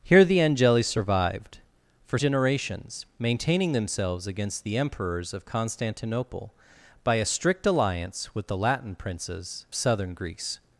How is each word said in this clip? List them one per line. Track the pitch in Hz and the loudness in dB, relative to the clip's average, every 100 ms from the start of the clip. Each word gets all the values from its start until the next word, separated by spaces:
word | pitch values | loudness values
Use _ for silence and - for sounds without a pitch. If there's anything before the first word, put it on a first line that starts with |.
Here | - 180 | 8 8
the | 180 185 | 8 6
Angeli | 156 135 123 120 | 4 6 6 6
survived | 110 - 101 95 90 98 107 - _ _ _ _ | 2 -2 2 2 2 -2 -12 -20 _ _ _ _
for | - 123 | -6 0
generations, | 143 139 131 135 - 98 - - - _ | 2 2 2 0 -4 -10 -12 -16 -18 _
maintaining | 117 120 - 180 185 | -2 0 0 2 2
themselves | 127 104 - 95 90 98 | 0 -2 -2 -2 -2 -6
against | 95 101 - | -6 -6 -6
the | 107 110 | -4 -2
Emperors | 143 - 92 87 87 | -2 -4 -4 -4 -6
of | 98 | -10
Constantinople | - 117 113 - 113 107 113 117 127 95 101 _ _ - - - | -6 -4 -4 -4 -6 -4 -4 -4 -6 -10 -12 _ _ -20 -20 -4
by | - | 0
a | 113 | 2
strict | 104 - 170 185 208 | 0 0 0 0 0
alliance | 175 104 87 90 - - | 2 2 0 -6 -8 -8
with | 110 - | -8 -6
the | 95 | -2
Latin | 110 135 113 | 0 0 -4
princes | 92 101 85 - 90 90 - - | -10 -8 -8 -8 -10 -10 -16 -12
Southern | - 131 110 92 | -2 0 0 -2
Greece. | 87 85 - - - _ | -6 -8 -8 -10 -10 _